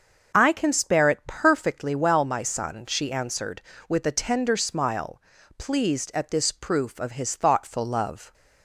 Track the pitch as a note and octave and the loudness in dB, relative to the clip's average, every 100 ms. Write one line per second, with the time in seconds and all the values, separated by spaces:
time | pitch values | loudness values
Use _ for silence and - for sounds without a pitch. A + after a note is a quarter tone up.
0 | _ _ _ G3+ B3+ D#4+ D#4 - - E3 | _ _ _ 4 4 4 0 0 2 4
1 | D3 - - - D#4+ D4+ E3 - C#3+ C#3+ | 4 2 -6 2 4 4 0 -4 -4 0
2 | E3 E3 C3+ B2 A#2 - E2+ A2 A#2 - | 4 4 2 -2 -4 -4 -6 -8 -8 -4
3 | C3+ C3 A#2+ - G#2 F#2 - - - E3 | -4 -4 -4 -6 -8 -10 -18 -20 -2 0
4 | D3+ C#3+ - B3 A#3+ A3 - D#3+ C3 A2 | 0 -2 -2 0 0 0 -2 -2 -2 -2
5 | - - _ _ - - - C#4 G#3+ C#3 | -6 -12 _ _ -20 -14 -4 0 2 0
6 | - D#3 - D#3+ - - - E3 B2 - | -2 -6 -2 -2 -2 -4 -2 -2 -2 -6
7 | B2 A#2 B2 - D#3 C#3 - - A#2 A#2+ | -8 -6 -8 0 2 2 0 -6 -2 -2
8 | G#2+ - - _ _ _ | -2 -6 -18 _ _ _